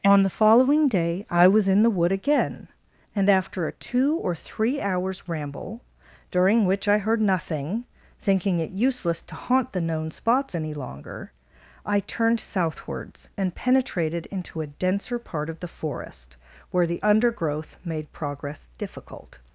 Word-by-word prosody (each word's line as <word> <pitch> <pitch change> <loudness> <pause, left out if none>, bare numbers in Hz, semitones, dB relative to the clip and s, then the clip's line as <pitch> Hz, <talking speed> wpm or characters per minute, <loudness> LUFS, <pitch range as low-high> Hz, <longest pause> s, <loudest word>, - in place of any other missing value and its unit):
On 200 0 +7
the 195 - +2
following 255 - +5
day 180 -3 0
I 175 +1 +7
was 205 +1 +4
in 195 +2 +5
the 230 - +6
wood 175 -4 +1
again, 280 +10 0 0.5
and 200 -1 +2
after 190 -3 +2
a - - -3
two 270 +5 0
or 180 - -1
three 225 - -2
hours' 190 -1 -2
ramble, 160 - -6 0.5
during 195 +5 +4
which 195 +2 0
I 205 +1 +5
heard 220 +2 +1
nothing, 185 - -1 0.4
thinking 190 -3 +1
it 160 - -3
useless 195 -5 0
to - - -12
haunt 260 -1 0
the 180 - 0
known 160 -1 -2
spots 245 - 0
any 155 -2 -3
longer, 125 - -8 0.5
I 205 0 +1
turned 225 +3 +1
southwards 170 -5 -3
and 190 -4 -2
penetrated 180 -11 0
into 180 -4 -5
a 155 - -4
denser 185 +10 -1
part 160 -9 -5
of 165 - -8
the 175 0 -8
forest, 65 - -7 0.3
where 180 -2 +2
the 170 +1 -4
undergrowth 210 -8 +1
made 160 -3 -5
progress 145 - -6
difficult. - - -10
190 Hz, 155 wpm, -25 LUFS, 165-220 Hz, 0.5 s, On